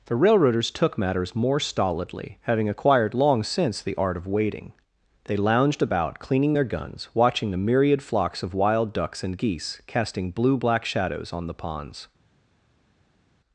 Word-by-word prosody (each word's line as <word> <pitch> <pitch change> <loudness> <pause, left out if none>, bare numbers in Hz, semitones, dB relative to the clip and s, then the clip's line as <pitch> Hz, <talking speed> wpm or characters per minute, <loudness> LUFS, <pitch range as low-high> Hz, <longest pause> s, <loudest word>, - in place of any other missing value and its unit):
The 120 - -2
railroaders 125 - +5
took 165 -2 0
matters 90 -3 -2
more 130 +6 +1
stolidly, 95 - -3
having 110 -2 0
acquired 110 +1 +3
long 135 -2 +3
since - - -1
the - - -5
art 95 -2 -1
of 90 +2 -11
waiting. 105 +1 -2 0.5
They 105 - -2
lounged 125 +8 +3
about, - - -1
cleaning 140 +2 +1
their 145 -1 +3
guns, 120 - -8
watching 120 -3 +2
the 90 - -4
myriad 135 +7 +3
flocks 140 - -2
of - - -7
wild 105 +2 +1
ducks - - -4
and 95 -2 -5
geese 95 -8 -4
casting 90 -2 -3
blue 125 +7 +2
black 115 -2 0
shadows - - -3
on 85 0 -6
the 85 - -8
ponds. 75 -6 -10
115 Hz, 160 wpm, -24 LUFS, 95-135 Hz, 0.5 s, railroaders